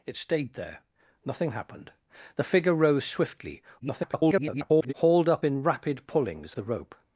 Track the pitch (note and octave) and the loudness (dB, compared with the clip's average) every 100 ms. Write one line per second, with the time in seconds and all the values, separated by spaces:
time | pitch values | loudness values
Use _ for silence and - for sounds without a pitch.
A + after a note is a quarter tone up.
0 | - A#2 - E3 C3+ - F2 D2+ _ _ | -12 -12 -4 -2 -2 -10 -12 -14 _ _
1 | _ _ - - E3 A2+ - - - _ | _ _ -10 -4 -4 -4 -12 -16 -20 _
2 | _ - - - - F#3 F3 D#3+ D#3 C#3+ | _ -20 -10 -6 2 2 4 4 4 4
3 | - - E3 - C#3+ - - - C3 - | -2 -2 -4 -4 -14 -14 -20 -12 -8 -6
4 | - - D#3+ D3 D3 C3+ - D#3 B2+ - | -6 2 2 2 0 -6 2 2 2 2
5 | E3 F3 E3 D3+ D3+ C#3 D3 B2+ D3 C3+ | 4 6 4 2 0 0 0 -2 -4 -6
6 | - D#3+ A#2 D#2 D2+ - G#2 G#2+ C#2+ - | -2 -2 -2 -6 -10 -10 -6 -6 -8 -20
7 | _ | _